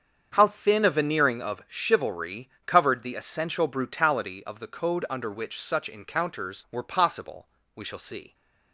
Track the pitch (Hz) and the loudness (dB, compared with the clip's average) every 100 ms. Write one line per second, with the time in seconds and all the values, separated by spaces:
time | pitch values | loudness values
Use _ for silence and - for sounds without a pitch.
0 | _ _ _ - 208 - 208 214 208 147 | _ _ _ 6 6 6 2 4 4 4
1 | 147 156 139 117 98 101 - - - 220 | 2 4 4 2 -4 -6 -10 -6 2 2
2 | 123 87 85 104 127 _ - 175 143 120 | 2 -4 -8 -8 -14 _ 4 4 6 0
3 | 120 110 - - 160 - 160 135 127 - | -4 -6 -6 -4 -4 0 0 0 -4 2
4 | 160 131 95 95 - 107 113 - 170 175 | 2 4 -2 -10 -14 -12 -12 -4 -2 -2
5 | 165 127 117 101 113 - - 160 - 107 | -4 -6 -6 -6 -8 -8 -4 -4 -4 -14
6 | 98 156 175 - 92 95 - 120 - - | -6 -4 -4 -6 -8 -10 -10 -10 -4 2
7 | 170 - - 90 - _ _ - 101 98 | 2 0 -12 -14 -20 _ _ -12 -10 -10
8 | - 98 - _ _ _ _ | -10 -12 -12 _ _ _ _